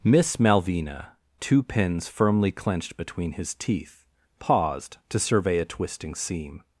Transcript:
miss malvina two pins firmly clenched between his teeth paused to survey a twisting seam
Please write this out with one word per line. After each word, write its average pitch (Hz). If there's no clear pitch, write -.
miss 151
malvina 87
two 139
pins 90
firmly 104
clenched -
between 85
his -
teeth -
paused 80
to 110
survey 92
a 82
twisting -
seam 78